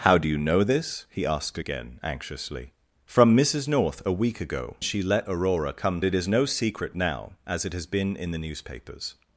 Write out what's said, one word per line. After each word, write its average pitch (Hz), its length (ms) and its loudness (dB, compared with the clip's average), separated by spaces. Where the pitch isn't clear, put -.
"How 92 160 6
do 78 100 0
you 76 120 0
know 80 240 2
this?" 131 480 -4
he 85 160 -4
asked 76 320 -4
again, 62 460 -8
anxiously. 67 680 -10
"From 117 300 8
Missus 143 320 4
North 123 400 0
a 95 60 2
week 110 260 0
ago, 67 440 -6
she - 180 -2
let 98 260 2
Aurora 87 460 0
come 90 320 -2
it 92 100 4
is 90 140 0
no 120 180 4
secret - 480 -4
now, 78 500 -4
as 87 220 -4
it 90 80 -4
has 85 140 -6
been 98 280 0
in 85 140 -6
the 85 80 -4
newspapers. - 800 -10